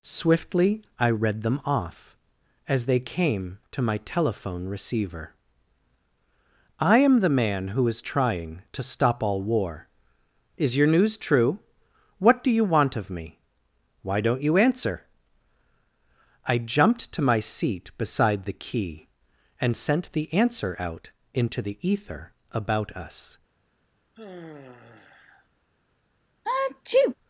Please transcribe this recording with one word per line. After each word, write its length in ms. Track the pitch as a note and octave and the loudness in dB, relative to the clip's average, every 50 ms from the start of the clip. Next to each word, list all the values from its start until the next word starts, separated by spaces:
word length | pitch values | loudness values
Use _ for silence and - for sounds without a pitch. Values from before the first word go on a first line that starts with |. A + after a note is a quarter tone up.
| _ | _
Swiftly 760 | - - - - E3 E3 E3 - - - F3 F3+ G3+ G#3+ G#3+ - _ _ | -8 -8 -2 2 2 2 2 0 -2 0 2 2 2 2 -2 -8 _ _
I 140 | - B2 A#2 | 0 2 2
read 320 | A2+ G#2+ A2 A2 G#2 A2 G#2+ | 2 2 2 0 0 0 0
them 180 | - C#3 C#3+ - | -2 -2 0 -2
off, 540 | C#3+ C#3+ B2 F2 - - - - - _ _ _ _ _ _ _ _ _ _ _ | -2 -2 -2 -2 -6 -12 -18 -20 -20 _ _ _ _ _ _ _ _ _ _ _
as 200 | - C#3 B2+ A#2+ | -2 -2 -2 0
they 120 | B2+ B2+ B2 | 0 0 0
came 600 | B2+ - - F3+ F3+ D3+ A2+ F#2+ F#2+ F2+ F#2+ - _ _ | 0 -4 -2 0 0 0 0 -2 -4 -8 -10 -14 _ _
to 120 | - - B2+ | -4 -2 0
my 140 | A2+ G#2+ | 0 0
telephone 680 | G#2+ - - - F3 E3 B2+ G#2 - - G2 F2+ F2 F2+ | -2 -6 -4 -2 0 0 0 -2 -4 -8 -8 -6 -6 -6
receiver. 680 | F#2+ G2+ G2 - - B2+ A2+ G#2 F2 D#2+ E2 D#2 - _ _ _ _ _ _ _ _ _ _ _ _ _ _ _ _ _ _ _ _ _ _ _ _ _ _ _ _ _ _ | -6 -6 -6 -4 -2 -2 -2 -2 -4 -6 -12 -14 -14 _ _ _ _ _ _ _ _ _ _ _ _ _ _ _ _ _ _ _ _ _ _ _ _ _ _ _ _ _ _
"I 180 | D3 E3 G#3+ | 4 6 6
am 220 | B3+ C#4+ C#4 C4 A#3 | 6 6 6 6 4
the 100 | F#3+ E3+ | 4 4
man 400 | C#3+ C3 A#2 G#2+ G2+ F#2+ F#2+ F#2+ | 2 2 2 0 0 -2 -4 -2
who 180 | G2 C3 B2 | 0 0 0
is 140 | A#2 A2+ - | 0 0 -4
trying 640 | - - - D3 C3 A#2+ G2+ F2 E2 D#2+ E2 F#2 - _ | -10 -4 -2 0 0 0 0 -2 -6 -8 -12 -16 -18 _
to 100 | - - | -10 -8
stop 400 | B2 - - - C#3 B2 A#2+ B2 | -8 -8 -2 2 2 2 2 0
all 220 | A#2 G#2 G2+ G2 G2 | 0 0 0 -2 -2
war. 460 | G#2 A#2 A2 G2 F2 D#2+ C#2+ - _ _ _ _ _ _ _ _ _ _ _ _ _ _ | 0 0 0 0 -2 -6 -12 -18 _ _ _ _ _ _ _ _ _ _ _ _ _ _
Is 180 | - E3 B2+ A#2+ | -2 -2 0 2
your 120 | C#3 D3 | 2 4
news 300 | D3+ D#3+ E3+ G3+ A3 G#3+ | 4 4 4 2 2 0
true? 420 | - - - D#3 B2+ A#2 B2+ F3+ - _ _ _ _ _ _ _ _ _ _ _ | -6 0 2 4 4 4 2 0 -4 _ _ _ _ _ _ _ _ _ _ _
What 260 | _ F#3 A3 B3 B3 - | _ 4 4 4 6 2
do 60 | C4 | 0
you 160 | A3+ A3+ A3 | 2 2 2
want 300 | F#3+ E3 D3+ C#3+ C3 - | 4 4 4 2 2 0
of 160 | A#2 F#2+ - | -6 -6 -6
me? 260 | F#2 E2+ E2 D#2 - _ _ _ _ _ _ _ _ _ _ _ _ _ | -8 -10 -10 -12 -16 _ _ _ _ _ _ _ _ _ _ _ _ _
Why 200 | - F#2+ G2 G#2 | -6 -2 -2 0
don't 200 | G#2 A2+ B2 C3 | 2 0 0 2
you 160 | D3 D3 D#3 | 0 2 4
answer?" 480 | F#3 A3 C4 B3+ - - G#2 F2+ - _ _ _ _ _ _ _ _ _ _ _ _ _ _ _ _ _ _ _ _ _ _ _ _ _ _ _ _ _ | 4 4 4 2 0 -2 -4 -4 -4 _ _ _ _ _ _ _ _ _ _ _ _ _ _ _ _ _ _ _ _ _ _ _ _ _ _ _ _ _
I 100 | - B2 | -2 -2
jumped 540 | A#2+ A#2 A2+ - D3 D3+ G#3 A#3+ - - - | -2 -2 -2 2 4 4 4 4 0 -6 -8
to 100 | - - | -4 0
my 180 | D3 B2+ A#2 A2 | 2 2 2 2
seat 520 | G#2+ - - - - C#3 G2 F2+ _ - _ - | 0 -2 -4 -2 -2 -2 -4 -6 _ -16 _ -4
beside 460 | A#2 - - - B2 G#2+ G#2+ G2+ F#2 | -4 -2 0 2 2 2 2 -2 -4
the 80 | G2 F#2+ | -8 -10
key, 540 | _ - - - A#2+ G2+ E2+ D#2 D#2+ - _ _ _ _ _ _ _ _ _ _ _ | _ -10 -6 -4 -4 -4 -4 -8 -14 -20 _ _ _ _ _ _ _ _ _ _ _
and 180 | - B2 A#2 | -2 -2 0
sent 360 | - - - D3 E3+ F3 - - | 0 0 0 0 -2 -2 -4 -6
the 200 | D#3+ D3+ - - | -6 -4 -2 0
answer 420 | F#3 A#3 A#3 - - - F#2+ F#2 - | 0 0 0 0 -2 -4 -4 -4 -4
out 320 | F#2 E2+ E2 - - - _ _ _ _ - | -6 -6 -6 -10 -14 -20 _ _ _ _ -2
into 260 | B2+ A#2+ A2+ - - | -2 -2 0 -2 -4
the 160 | G2 G2+ G2+ _ - | -6 -6 -8 _ -2
ether 460 | F3+ G3+ G3 - - D#2+ D2+ D#2+ - _ _ _ _ | -2 -2 -2 -4 -12 -12 -12 -14 -16 _ _ _ _
about 400 | - A#2 G#2 - G#2+ G#2+ G#2 - - | -8 -6 -2 0 -2 -2 -2 -4 -8
us. 440 | F#2 E2 - - - - - - _ _ _ _ _ _ _ _ _ _ _ _ _ _ _ _ A3 A3 G3 F#3 F3 E3 D#3+ D3+ C#3+ C3+ B2+ B2 A#2+ A#2 A#2 A#2+ - - - - - - - - _ _ _ _ _ _ _ _ _ _ _ _ _ _ _ _ _ _ _ _ _ _ G#4 B4+ C5+ C5+ C5 - _ _ - - C5 C5+ D#4+ A#3+ _ _ | -14 -12 -10 -10 -10 -10 -10 -14 _ _ _ _ _ _ _ _ _ _ _ _ _ _ _ _ -20 -18 -16 -16 -16 -16 -16 -16 -18 -18 -20 -20 -20 -20 -20 -20 -20 -20 -20 -20 -20 -20 -20 -20 _ _ _ _ _ _ _ _ _ _ _ _ _ _ _ _ _ _ _ _ _ _ -2 0 0 0 -2 -4 _ _ 2 2 4 4 2 -2 _ _